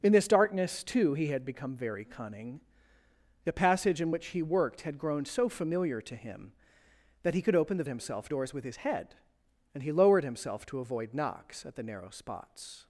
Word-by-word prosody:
In 205 0 +7
this 200 -2 +8
darkness, 195 -3 +4
too, 240 - +3
he 155 +2 0
had 135 -3 -3
become 135 0 -7
very 110 -4 -6
cunning. 115 +4 -12 0.8
The - - 0
passage 185 -1 +4
in 165 -1 0
which 165 +1 -3
he 180 - -3
worked 170 +4 +1
had 155 -3 -7
grown 145 -1 -2
so 245 - +1
familiar 170 - -2
to 120 - -12
him 110 -5 -14 0.7
that 175 - +2
he 185 - +1
could 220 0 +3
open 170 +4 +3
the 160 -4 -3
himself 115 -5 -7
doors 135 -2 -3
with 140 - -6
his 125 -4 -9
head, - - -4 0.6
and 140 - -9
he 150 +1 -3
lowered 190 -1 +8
himself 115 -5 -7
to 135 - -7
avoid 120 -2 -6
knocks 150 0 -5
at - - -14
the - - -9
narrow 100 -5 -11
spots. - - -12
150 Hz, 195 wpm, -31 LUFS, 125-180 Hz, 0.8 s, this